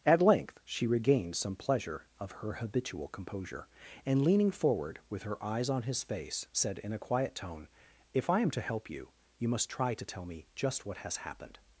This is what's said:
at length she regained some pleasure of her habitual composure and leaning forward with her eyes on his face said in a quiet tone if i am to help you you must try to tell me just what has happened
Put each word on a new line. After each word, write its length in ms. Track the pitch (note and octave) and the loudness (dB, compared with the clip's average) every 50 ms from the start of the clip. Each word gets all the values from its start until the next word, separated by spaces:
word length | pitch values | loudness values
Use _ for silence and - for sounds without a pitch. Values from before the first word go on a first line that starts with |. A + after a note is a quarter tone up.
| _ | _
at 180 | C#3+ E3 E3+ | 6 6 8
length 380 | F3+ G#3 G3 - C#3+ - - - _ | 8 8 8 6 2 -6 -14 -20 _
she 220 | - - - B2+ | -10 -4 0 2
regained 480 | A2+ A#2+ A#2 A2 C3 C#3+ B2 F2 E2+ F2 | 2 2 4 6 6 6 6 4 -2 -4
some 200 | - - G#2 G2 | -4 -4 -4 -6
pleasure 520 | - - - C3+ A2+ - F2 D#2 D2+ - _ _ _ | -4 0 0 0 0 0 -4 -8 -8 -10 _ _ _
of 220 | G2+ G2 - - - | -12 -10 -10 -8 -6
her 100 | G#2+ - | -6 -4
habitual 540 | - A#2 G#2 A2 B2 B2 - - D#2 D2 | -4 -6 -2 -2 -2 -2 -2 -6 -6 -8
composure 600 | - - - F#2 - - G2 F#2 - - C#2 - _ _ - - - - - - | -8 -8 -10 -8 -8 -6 -6 -6 -6 -8 -10 -12 _ _ -20 -20 -18 -18 -8 -2
and 200 | C#3 C3+ C3+ C#3 | 2 2 4 6
leaning 260 | E3 G3 G#3 G#3 G3+ | 6 6 6 4 2
forward 480 | F#3+ - - D3 A#2 E2+ D2 D2+ - - - _ | 2 2 2 2 4 2 0 -6 -8 -12 -10 _
with 120 | G#2 F#2+ - | -8 -6 -4
her 180 | G#2 G#2 - - | -6 -6 -4 -4
eyes 260 | G#2 A2 A#2 B2 C3+ | -2 -2 0 0 0
on 140 | C3+ C3 G#2+ | 0 0 -2
his 200 | B2+ B2 - - | -2 -4 -4 -4
face 440 | - A#2 F2+ D2 - - - - - | -4 -6 -6 -6 -6 -8 -8 -8 -4
said 280 | - - - G#2+ G2 - | -2 -2 -2 0 -2 -4
in 120 | - G#2 | -6 -6
a 80 | A2 G#2+ | -6 -6
quiet 360 | - - B2 B2+ C3+ - - | -2 0 0 0 0 -2 -4
tone 320 | - G2+ F2+ E2 D#2 D#2 - _ - - - - _ _ _ | -8 -8 -8 -8 -10 -12 -16 _ -20 -20 -20 -20 _ _ _
if 160 | - C3 - | -2 0 2
i 120 | - F3+ G#3+ | 4 2 4
am 100 | A#3+ E3 | 4 2
to 100 | - A#2+ | 0 0
help 280 | G2+ - A2 A2 - - | -2 -2 -4 -4 -4 -6
you 220 | D#2 C2+ C2 - _ _ _ _ _ | -10 -10 -10 -12 _ _ _ _ _
you 100 | _ A#2+ | _ 0
must 220 | A#2 B2 A2+ - - | 0 2 0 -2 -4
try 240 | - - B2+ B2 A2+ | -2 -2 0 0 0
to 120 | - G2 | -4 -6
tell 200 | - - F#2+ F2+ | -8 -8 -8 -8
me 220 | F2+ E2+ D#2+ - _ _ | -8 -10 -12 -14 _ _
just 320 | - - C3+ - - - | -2 -2 -2 -2 -4 -6
what 180 | G2+ F#2 - - | -8 -8 -6 -6
has 120 | F#2+ - | -8 -8
happened 420 | - - E2 - - - - - - _ _ _ _ | -6 -8 -10 -10 -10 -14 -16 -16 -20 _ _ _ _